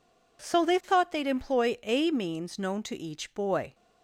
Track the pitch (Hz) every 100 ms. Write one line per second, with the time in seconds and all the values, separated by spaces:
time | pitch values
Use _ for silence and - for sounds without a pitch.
0 | _ _ _ _ - 349 330 359 - 370
1 | 349 311 277 262 - 254 240 - 208 254
2 | 330 277 180 160 175 - 190 196 214 233
3 | 160 151 - - 202 170 101 _ _ _